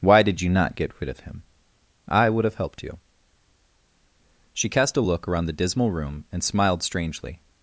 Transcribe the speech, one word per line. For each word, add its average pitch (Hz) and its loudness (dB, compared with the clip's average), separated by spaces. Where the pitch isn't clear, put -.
"Why 104 8
did 95 0
you 90 0
not 90 2
get - -4
rid 69 -4
of - -12
him? - -18
I 110 2
would 113 0
have 107 -2
helped - -6
you." 69 -14
She - -4
cast 135 2
a 131 4
look 90 0
around 85 0
the 78 -6
dismal 104 0
room 76 -6
and 87 -6
smiled 98 0
strangely. - -6